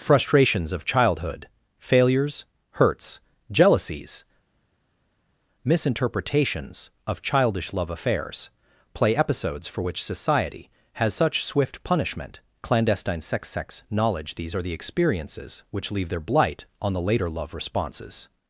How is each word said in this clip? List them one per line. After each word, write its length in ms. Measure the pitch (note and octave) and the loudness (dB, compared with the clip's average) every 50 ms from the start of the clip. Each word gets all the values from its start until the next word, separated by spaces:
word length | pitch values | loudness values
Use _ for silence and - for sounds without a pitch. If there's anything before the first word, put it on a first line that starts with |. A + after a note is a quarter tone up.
Frustrations 720 | - - D3+ B2 - - - C#3 C3+ - - G2 E2 D2+ F2+ | 6 6 4 4 6 4 4 6 6 4 2 0 -2 -4 -6
of 100 | D#2+ - | -4 -4
childhood, 640 | - - C3 B2 G#2+ F2 D#2+ E2+ E2 - - - - _ _ _ _ _ | 0 2 4 4 4 2 0 -4 -8 -8 -8 -14 -20 _ _ _ _ _
failures, 680 | _ - - C3+ B2+ B2+ B2+ C3 C3+ C#3 D3 C#3+ - - _ _ _ _ _ | _ -2 4 4 6 6 6 4 2 0 -2 -6 -10 -12 _ _ _ _ _
hurts, 480 | _ - - F#2+ C#2+ - - - - - _ _ _ _ _ _ | _ 4 4 4 4 0 -6 -8 -8 -8 _ _ _ _ _ _
jealousies, 760 | G2+ A2 E3+ G3+ D#3+ G2 - - D#2+ C#2+ - - - - - _ _ _ _ _ _ _ _ _ _ _ _ _ _ _ _ _ _ _ _ _ _ _ _ _ _ _ _ | 4 4 6 6 6 4 0 -4 -4 -8 -6 -8 -8 -8 -8 _ _ _ _ _ _ _ _ _ _ _ _ _ _ _ _ _ _ _ _ _ _ _ _ _ _ _ _
misinterpretations 1300 | B2 D#3+ E3+ - C#3 A#2 - B2+ A2+ - G2+ - - - D3 C#3+ - - D#2 C#2 B1 - - - - _ _ _ | 2 2 2 2 0 0 0 -2 0 -2 -2 -4 0 2 2 2 2 -2 -6 -8 -6 -6 -6 -6 -6 _ _ _
of 160 | - G2+ - | -6 -6 -4
childish 520 | - - - C#3 C3 A#2 G2 F#2 E2 - | -4 0 0 2 2 2 0 -2 -6 -4
love 180 | - F#2+ F2 E2 | -4 -4 -4 -4
affairs, 600 | E2 - - B2+ G#2+ D#2 - - - - - - _ _ _ _ _ _ _ _ _ | -6 -4 -2 -2 -2 -2 -4 -6 -6 -6 -6 -8 _ _ _ _ _ _ _ _ _
play 220 | - - A2 A2+ | 0 2 2 4
episodes 500 | C3+ D#3 - C3 - - F2 D2 D2+ - | 2 2 2 2 0 0 -2 -2 -4 -10
for 160 | - - - | -8 -6 -4
which 240 | F2+ F2+ E2 - - | -4 -2 -2 -2 -2
society 680 | - F#2+ - - - D3+ C3 F#2 C#2 - - - _ _ _ _ _ _ - | 0 0 0 2 2 2 0 0 -2 -6 -12 -18 _ _ _ _ _ _ 0
has 140 | A#2 A2 | 0 2
such 340 | - - E3 D#3 - - - | 4 4 2 2 2 0 -2
swift 380 | - - C#3+ C3+ - - - _ | 0 2 2 0 0 -4 -16 _
punishment, 560 | - F3+ E3 - - - D#2+ C#2 - - - _ _ _ _ - | 0 0 0 0 -2 -4 -8 -10 -10 -14 -20 _ _ _ _ -2
clandestine 580 | - B2 A#2 A#2 A2 G2+ - - - F2 E2 | 0 2 4 4 4 2 2 0 -2 -2 -2
sex 260 | - - - - - - | 0 -2 -2 0 -2 -2
sex 340 | - F#2+ D2+ - - - _ _ | -2 -2 -4 -4 -8 -8 _ _
knowledge 420 | G#2 G#2 A2 A2+ F#2+ D#2 D#2 D2+ - | -2 0 2 2 0 -2 -6 -8 -8
these 220 | - E2 E2 F2 | -6 -6 -4 -4
are 80 | F#2+ F2 | -4 -4
the 100 | F2+ E2 | -4 -4
experiences 880 | D#2+ - - - F3 F3 E3 A2 E2 D2+ D2 - - - - - - _ _ | -2 -4 -2 0 2 2 2 2 0 -2 -4 -6 -6 -6 -8 -8 -10 _ _
which 220 | - G2+ - - | -6 -6 -6 -2
leave 180 | G#2 G2+ F#2 E2 | -2 -2 -2 -2
their 100 | F#2 E2+ | -4 -6
blight 460 | D#2 F#2 A#2+ D#3 B2+ E2+ - - - _ _ _ | -4 0 2 2 2 2 -2 -8 -16 _ _ _
on 120 | - G2+ F#2+ | -2 -2 -2
the 80 | F2+ | 0
later 280 | F2 G2 A2+ A#2+ F#2 E2+ | 0 0 2 2 0 -2
love 240 | D#2+ E2 D#2 D#2 - | -4 -6 -8 -8 -8
responses. 720 | D#2+ - - - G#2 E2 C#2+ - - - - - - - _ _ _ _ | -8 -8 -4 -2 -4 -4 -2 -6 -8 -6 -6 -6 -6 -6 _ _ _ _